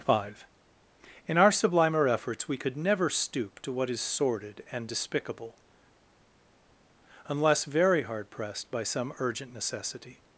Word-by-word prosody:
Five - - 0 0.8
In 160 - -1
our 200 +4 +10
sublimer 165 -8 +4
efforts 115 -1 -2
we 140 - -3
could 135 0 -4
never 180 +3 +2
stoop 110 -8 -2
to 135 - -6
what 130 0 -2
is 120 -2 -3
sordid 105 -7 -2
and 120 -3 -6
despicable, 115 0 -5 1.7
unless 150 +1 +3
very 165 +2 +4
hard 110 -3 -8
pressed 105 -2 -8
by 115 -3 -3
some 125 +5 -3
urgent 125 0 -4
necessity. 115 -4 -6
130 Hz, 135 wpm, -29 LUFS, 115-155 Hz, 1.7 s, our